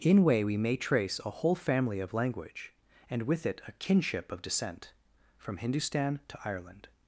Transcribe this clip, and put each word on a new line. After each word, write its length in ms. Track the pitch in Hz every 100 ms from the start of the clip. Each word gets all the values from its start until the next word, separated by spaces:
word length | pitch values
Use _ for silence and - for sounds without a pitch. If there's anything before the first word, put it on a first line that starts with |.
In 220 | 156 196
way 200 | 170 113
we 140 | 104 104
may 200 | 113 127
trace 420 | - 131 95 -
a 60 | 107
whole 240 | - 165
family 460 | 180 - 131 127 98
of 120 | 95
language, 640 | 110 127 107 80 - - _ _ _ _
and 160 | 123
with 220 | 113 165
it 160 | 107 - -
a 40 |
kinship 580 | - - 190 - 90 -
of 100 | 90
descent, 520 | 92 - 110 85 - _ _ _ _ _
from 200 | - 92
Hindustan 640 | 117 143 - 147 139 143 -
to 100 | -
Ireland. 440 | 110 95 87 95 - _